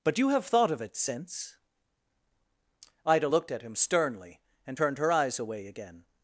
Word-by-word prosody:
"But 155 - +1
you 265 +2 +4
have 275 -2 +2
thought 235 -5 +4
of 150 - -4
it 110 -4 -10
since?" - - -5 1.5
Ida 160 -1 +4
looked 165 +3 +1
at 115 - -6
him 115 -2 -13
sternly, 120 - 0 0.2
and 130 0 -10
turned 145 -1 0
her 160 +3 +2
eyes 135 -6 +2
away 110 -3 -8
again. 90 -4 -15
145 Hz, 175 wpm, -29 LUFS, 110-160 Hz, 1.5 s, you